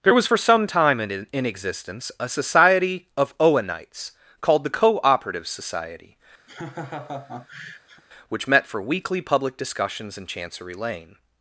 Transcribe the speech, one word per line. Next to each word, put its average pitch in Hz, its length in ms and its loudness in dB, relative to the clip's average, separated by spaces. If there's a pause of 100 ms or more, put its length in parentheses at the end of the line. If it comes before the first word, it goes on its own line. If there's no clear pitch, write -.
There 196 120 6
was 240 100 6
for 226 140 2
some 220 300 4
time 147 340 2
in 101 320 -4
in 131 120 -2
existence 95 760 -6
a 123 80 -4
society 180 880 2
of 139 220 0
Owenites, 107 760 0 (280)
called 151 220 4
the 143 80 -4
Co 220 340 2
operative 90 440 2
Society, 82 720 -10 (2000)
which 110 180 -6
met 135 200 4
for 104 160 -8
weekly 180 400 -4
public 135 340 0
discussions 104 640 -6
in 95 80 -14
Chancery 90 480 -12
Lane. 95 420 -10 (240)